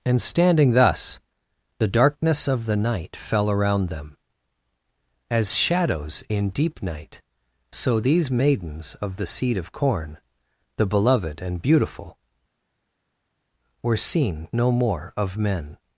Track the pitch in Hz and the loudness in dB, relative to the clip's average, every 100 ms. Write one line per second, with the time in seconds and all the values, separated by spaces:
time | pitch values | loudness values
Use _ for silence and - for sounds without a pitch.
0 | - 123 - - 180 160 139 117 113 - | 2 0 2 2 4 4 4 6 4 2
1 | - - _ _ _ _ _ _ 107 110 | -6 -8 _ _ _ _ _ _ 0 4
2 | 139 - 160 151 - 127 113 104 110 104 | 2 2 0 0 0 -2 0 0 0 -2
3 | 80 - - 107 104 101 101 101 90 78 | -6 -14 -2 0 0 0 2 0 -2 -6
4 | 76 - _ _ _ _ _ _ _ _ | -10 -18 _ _ _ _ _ _ _ _
5 | _ _ _ 117 107 - - 175 170 80 | _ _ _ 0 2 2 0 0 0 -2
6 | 73 - - 104 101 110 160 - 92 76 | -4 -8 -4 -2 -2 0 -2 -2 -8 -8
7 | - - _ _ _ _ _ - - 113 | -14 -20 _ _ _ _ _ -2 0 2
8 | 123 170 143 123 143 127 85 76 78 - | 2 0 0 2 2 0 -4 -8 -10 -8
9 | 101 92 95 - 127 104 85 - 143 95 | -8 -4 -4 -2 0 -2 -6 -2 0 0
10 | 76 78 _ _ _ _ _ - 101 101 | -6 -14 _ _ _ _ _ -4 0 2
11 | 110 127 85 76 92 87 123 156 113 - | 4 2 -2 -6 -6 -4 2 2 2 -6
12 | 82 - _ _ _ _ _ _ _ _ | -16 -18 _ _ _ _ _ _ _ _
13 | _ _ _ _ _ _ _ _ 120 110 | _ _ _ _ _ _ _ _ -2 2
14 | - 170 120 78 82 117 123 123 123 80 | 2 2 0 -2 -4 0 2 2 0 -2
15 | 82 - 98 101 107 92 73 73 _ | -6 -4 -4 0 0 -2 -4 -14 _